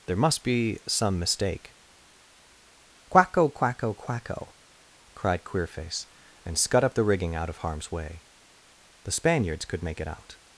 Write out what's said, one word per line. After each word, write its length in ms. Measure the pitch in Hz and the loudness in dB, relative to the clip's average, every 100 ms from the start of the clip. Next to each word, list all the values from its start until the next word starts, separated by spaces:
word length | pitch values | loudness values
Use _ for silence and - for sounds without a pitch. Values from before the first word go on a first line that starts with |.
There 100 | - | -2
must 280 | 92 151 - | 2 2 2
be 360 | - 120 113 - - | 0 0 0 -2 -4
some 300 | - 107 92 | 0 2 0
mistake." 580 | 87 - 98 82 - - - - - - - - - - - - - - - | 0 0 -2 -2 -10 -20 -20 -20 -20 -20 -20 -20 -20 -20 -20 -20 -20 -20 4
"Quacko 400 | 190 185 - 156 | 6 6 4 2
Quacko 440 | - 123 123 117 | 2 -2 0 -4
Quacko," 580 | 104 - 117 - - - - - - - - - | -4 -6 -8 -6 -8 -8 -16 -20 -20 -20 -20 -20
cried 300 | - 101 87 | -4 0 0
Queerface, 640 | - 95 85 - 80 - - - - - | -2 -4 -4 -6 -8 -8 -10 -20 -20 -14
and 120 | 90 80 | -6 -2
scud 260 | - 123 | 4 4
up 120 | 127 | 4
the 100 | - | 2
rigging 300 | 104 98 87 | 2 2 0
out 140 | 82 80 | -2 -6
of 100 | 80 | -4
harm's 320 | 85 78 - | -6 -6 -6
way. 340 | 85 78 82 - - - - - - - - | -8 -8 -12 -18 -20 -20 -20 -20 -20 -20 -14
The 80 | - | -6
Spaniards 540 | - 165 165 92 78 | 0 2 4 2 -2
could 180 | - 87 | -6 -4
make 180 | 82 78 | -4 -6
it 80 | 80 | -8
out. 300 | 80 - - - | -8 -14 -20 -20